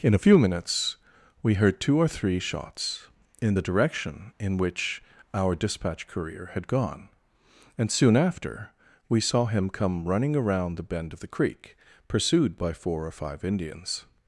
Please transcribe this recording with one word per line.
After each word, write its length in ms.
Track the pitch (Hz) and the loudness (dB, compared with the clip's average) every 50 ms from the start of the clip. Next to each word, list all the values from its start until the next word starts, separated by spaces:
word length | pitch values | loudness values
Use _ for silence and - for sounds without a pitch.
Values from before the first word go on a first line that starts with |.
| - | 6
In 120 | 131 104 | 6 4
a 100 | 95 - | 6 8
few 140 | 202 208 175 | 8 10 10
minutes 580 | 120 92 90 85 - - - - - - - _ _ - _ - - _ _ _ - | 8 4 2 -2 -6 -6 -4 -4 -4 -4 -6 _ _ -20 _ -20 -20 _ _ _ 0
we 100 | 113 104 | 0 2
heard 260 | 95 104 101 95 - | 6 4 4 4 2
two 200 | - - 139 156 | 0 2 2 2
or 80 | 170 | 2
three 320 | 156 - - - 98 90 92 | 0 0 -2 -2 0 0 -2
shots 680 | - - - 73 - - _ - - - - - - _ _ _ _ _ _ _ | -4 -6 -8 -8 -10 -12 _ -8 -8 -8 -8 -10 -16 _ _ _ _ _ _ _
in 140 | - 107 | -2 0
the 180 | 101 95 82 - | 0 0 0 0
direction 640 | 90 101 127 165 - - - - 71 73 95 120 _ _ | 2 2 2 0 0 -6 -10 -10 -12 -12 -18 -20 _ _
in 180 | 104 98 95 | -4 -4 0
which 460 | 92 92 90 90 - - - - - - _ - - - _ - | 0 0 -2 -2 -4 -6 -6 -8 -10 -14 _ -20 -20 -20 _ -4
our 240 | 98 95 92 87 | -2 0 0 0
dispatch 500 | 80 110 104 - - - 85 82 - - | 0 -2 -4 -4 -4 -6 -6 -6 -8 -14
courier 440 | - - 98 82 80 80 - 92 - - | -10 -8 -8 -8 -8 -10 -12 -14 -10 -10
had 160 | 98 90 - | -10 -6 -2
gone, 400 | 123 135 120 82 71 87 95 - _ _ _ _ _ _ _ _ _ _ - _ _ | -2 -2 -2 -4 -6 -12 -18 -20 _ _ _ _ _ _ _ _ _ _ -20 _ _
and 140 | - 117 104 | -4 -2 -2
soon 240 | - - 143 120 107 | 2 4 6 6 6
after 560 | 127 170 185 170 - - 69 53 - 107 - _ _ _ _ _ _ _ _ | 6 4 2 -2 -4 -10 -12 -12 -12 -16 -18 _ _ _ _ _ _ _ _
we 100 | 120 113 | 0 0
saw 260 | - - - 123 120 | 0 2 0 0 0
him 220 | 110 113 104 95 95 | 2 0 0 -2 -2
come 360 | - - 107 92 90 85 82 | -2 -2 -2 -2 -2 -2 -2
running 320 | 85 92 104 131 147 151 | 0 0 0 0 0 0
around 400 | 147 120 104 95 92 90 87 87 | 0 0 0 0 0 -2 -4 -6
the 100 | 82 82 | -8 -8
bend 240 | - 90 85 82 80 | -8 -6 -6 -6 -8
of 80 | 76 - | -12 -14
the 80 | - | -16
creek, 480 | - - - 151 - - _ - - - _ _ _ - _ _ | -12 -2 -2 -2 -2 -2 _ -20 -20 -20 _ _ _ -20 _ _
pursued 480 | _ - 110 - - - 175 151 101 80 | _ -2 -2 0 2 2 2 2 2 -2
by 160 | - 90 85 | -4 -4 -4
four 340 | 80 - - 87 85 78 80 | -4 -4 -4 -4 -4 -4 -6
or 60 | 80 | -8
five 320 | - - 76 73 71 - - | -10 -10 -10 -10 -8 -6 -4
Indians. 600 | 92 101 95 85 78 - 80 87 - - - - _ _ _ _ | -4 -2 -2 -4 -8 -10 -12 -10 -10 -10 -10 -10 _ _ _ _